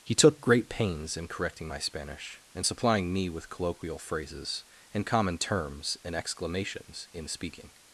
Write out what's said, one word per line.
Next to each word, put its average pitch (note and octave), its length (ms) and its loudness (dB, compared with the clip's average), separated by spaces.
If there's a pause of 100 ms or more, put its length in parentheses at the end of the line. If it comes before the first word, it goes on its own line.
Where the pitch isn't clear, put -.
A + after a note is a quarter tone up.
He A#2 120 -2
took D3 260 8
great A#2+ 300 6
pains D#2+ 480 -2
in E2+ 100 -6
correcting E2 400 -4
my D2+ 140 -6
Spanish, - 640 -8 (120)
and F2+ 140 -2
supplying F#2+ 480 2
me F#2+ 160 0
with E2 200 -8
colloquial E2+ 480 -4
phrases, C#2+ 680 -6 (280)
and G#2 120 0
common G2 320 2
terms D2 680 -2
and F2 120 -6
exclamations - 960 -6
in D#2+ 160 -8
speaking. - 460 -10 (180)